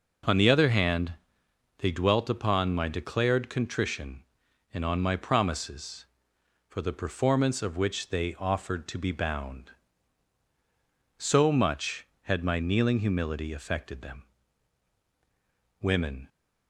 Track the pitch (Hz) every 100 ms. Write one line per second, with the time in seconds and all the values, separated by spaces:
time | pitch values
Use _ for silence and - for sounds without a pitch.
0 | _ _ - 98 104 143 147 113 87 85
1 | 87 85 _ _ _ _ _ _ 98 85
2 | 92 107 117 117 110 95 92 87 82 87
3 | - - 120 127 123 135 113 - 98 -
4 | 71 65 _ _ _ _ _ 90 82 87
5 | 92 90 - 123 95 78 - - - -
6 | - _ _ _ _ _ _ - 85 82
7 | 90 - 131 135 135 127 101 85 98 -
8 | - 90 87 85 95 95 - 90 80 95
9 | 92 82 82 73 69 65 - - _ _
10 | _ _ _ _ _ _ _ _ _ _
11 | _ _ - 143 156 143 92 73 - -
12 | - _ - 95 87 85 85 104 120 120
13 | 104 90 80 78 78 78 - 80 - 69
14 | 71 67 - _ _ _ _ _ _ _
15 | _ _ _ _ _ _ _ _ 95 92
16 | 78 65 67 _ _ _